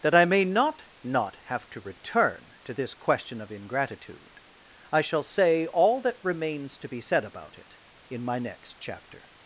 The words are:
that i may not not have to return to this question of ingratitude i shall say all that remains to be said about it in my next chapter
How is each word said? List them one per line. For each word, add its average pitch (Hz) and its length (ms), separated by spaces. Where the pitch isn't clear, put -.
that 151 140
i 175 100
may 190 200
not 233 400
not 123 420
have - 260
to 113 100
return 98 800
to 127 100
this 123 220
question 127 440
of 104 120
ingratitude 107 920
i 156 100
shall 151 220
say 165 440
all 208 340
that 233 220
remains 160 560
to 131 100
be 120 120
said 147 220
about 90 340
it - 200
in 120 140
my 123 160
next 113 400
chapter - 520